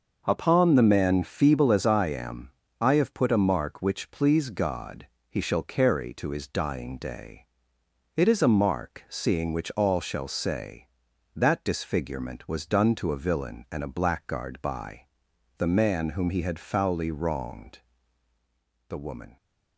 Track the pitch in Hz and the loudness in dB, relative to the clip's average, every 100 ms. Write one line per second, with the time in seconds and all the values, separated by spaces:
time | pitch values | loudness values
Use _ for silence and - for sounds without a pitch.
0 | _ _ - 101 - 170 175 135 110 101 | _ _ -2 0 4 4 6 8 8 6
1 | 92 92 87 - 143 147 139 101 117 107 | 6 2 0 2 4 6 4 4 4 2
2 | 87 67 60 60 62 _ _ _ 117 147 | 0 -4 -8 -10 -14 _ _ _ 2 2
3 | 139 - 123 113 95 92 73 - 95 98 | 0 -2 0 2 2 2 -2 -2 -4 -4
4 | - - 143 156 135 92 80 60 52 - | -10 0 2 2 0 -4 -4 -4 -10 -16
5 | - _ _ 104 - 82 - - 131 76 | -20 _ _ -6 -2 -2 -2 0 2 0
6 | 60 64 78 73 71 92 76 67 62 65 | -6 -8 -6 -6 -6 -6 -4 -6 -10 -10
7 | 69 57 53 53 _ _ _ _ _ _ | -10 -10 -14 -20 _ _ _ _ _ _
8 | _ - 185 220 135 104 101 64 - - | _ 0 2 4 4 4 2 0 -8 -18
9 | _ - - 85 82 82 - - 101 90 | _ -4 0 0 0 -4 -4 0 0 0
10 | - - 67 - 95 69 52 - _ _ | -2 -8 -6 -4 -4 -4 -8 -16 _ _
11 | _ _ _ - 127 165 - 87 - 95 | _ _ _ 0 0 2 -2 -4 -2 -4
12 | 67 67 64 62 - 80 - 101 110 110 | -2 -8 -8 -10 -6 -6 0 2 2 2
13 | 87 71 85 80 65 57 - 78 71 67 | -2 -2 0 -2 -2 -10 -10 -8 -6 -2
14 | 90 85 - 64 64 65 71 64 50 52 | -2 -2 -6 -8 -8 -6 -6 -6 -10 -14
15 | _ _ _ _ _ _ 85 92 110 87 | _ _ _ _ _ _ 2 2 2 0
16 | 80 78 87 92 87 82 - 101 98 85 | -2 -2 -2 -2 -4 -6 -4 -2 0 -2
17 | 82 73 82 73 60 55 53 - _ _ | -4 -2 -2 -2 -6 -12 -18 -20 _ _
18 | _ _ _ _ _ _ _ _ _ 80 | _ _ _ _ _ _ _ _ _ -10
19 | 71 62 55 62 _ _ _ | -8 -10 -14 -20 _ _ _